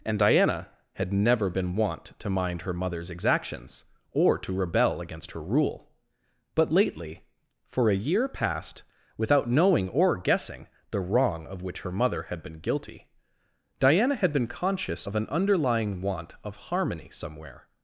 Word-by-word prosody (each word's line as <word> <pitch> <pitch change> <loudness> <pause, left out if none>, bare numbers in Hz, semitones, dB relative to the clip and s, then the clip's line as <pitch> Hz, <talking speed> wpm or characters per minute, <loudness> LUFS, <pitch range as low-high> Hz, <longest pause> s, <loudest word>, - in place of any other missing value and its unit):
And 110 -1 0
Diana 105 0 +4 0.2
had 95 0 -3
never 105 0 +3
been 90 0 -2
wont 110 -1 -2
to - - -5
mind 90 -3 -1
her 90 - -3
mother's 90 -1 -4
exactions, 85 0 -2 0.3
or - - +4
to 95 - -5
rebel 95 -3 +2
against - - -9
her - - -8
rule; - - -1 0.6
but 160 -1 +3
lately, 85 - +1 0.4
for 120 -4 +1
a 100 - +4
year 170 - +1
past, 270 - -3 0.3
without 135 +4 +3
knowing 150 - +4
or 175 - +3
guessing 90 - 0 0.2
the 100 - -2
wrong 95 -4 +1
of 95 -1 -10
which 90 0 -7
her 90 - -5
mother 125 +7 0
had 90 -2 -7
been 80 0 -12
guilty, - - -4 0.7
Diana 185 - +5
had 190 - +1
been 135 -5 +1
conscious 180 - -2
of 100 +4 -3
an 110 0 -1
underlying 130 - +1
want 95 -4 -4
of - - -9
harmony - - -3
somewhere. 75 +1 -9
100 Hz, 160 wpm, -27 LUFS, 90-140 Hz, 0.7 s, Diana